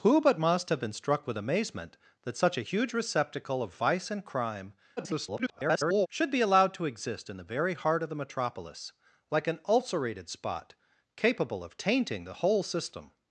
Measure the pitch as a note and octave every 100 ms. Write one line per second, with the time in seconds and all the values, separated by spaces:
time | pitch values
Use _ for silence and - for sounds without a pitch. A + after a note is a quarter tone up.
0 | G3+ D4+ D4+ D#3+ E3 F3 - D3+ A#2+ G#2+
1 | - D3 - G#2+ G#2+ F3+ A3+ F#2 E2 _
2 | _ _ - - F3 F3 A2 G3 B3 A#3
3 | - D#3+ D3 C#3+ - C3 A2 - B2 F3+
4 | - G#3 - C3 A#2 G#2 G2 - _ -
5 | D#3 D3+ - G#2 E3 - C#3+ D#3+ D#3 G3+
6 | F#3+ - D4+ B3+ G#3+ F#3+ F#3+ F#3 D#3+ A2+
7 | B2+ G#2+ - F#2+ F2 B2 F3 E3 D#3 E3
8 | D#3+ D3+ C3+ - B2 - E2 - - _
9 | _ _ _ D3+ D#3+ E3 - A#3 B3 F3+
10 | B2 F#2+ E2+ - A2 E2+ - - _ _
11 | _ - A3+ - C#3+ G2+ F2 - F#3 C4
12 | A3 G2+ F2 F#2 F3 G#3+ - F3 - F2
13 | D2 _ _